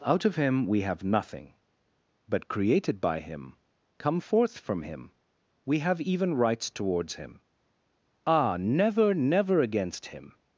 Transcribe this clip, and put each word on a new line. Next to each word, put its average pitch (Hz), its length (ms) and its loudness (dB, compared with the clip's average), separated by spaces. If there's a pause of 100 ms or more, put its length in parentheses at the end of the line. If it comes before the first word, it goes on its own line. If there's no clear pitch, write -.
Out 170 220 2
of 190 100 2
him 135 300 2
we 101 160 2
have 95 220 -4
nothing; 95 500 -2 (720)
but, 104 200 -2
created 107 520 0
by 82 200 -2
him, 76 360 -12 (440)
come 156 200 0
forth 220 400 0
from 90 260 -6
him, 76 280 -12 (540)
we 147 140 0
have 170 220 0
even 180 340 0
rights 117 360 0
towards 87 440 -2
him 69 260 -16 (840)
ah, 135 340 2
never, 202 560 2
never 175 460 2
against 104 460 -2
him! 71 320 -16 (180)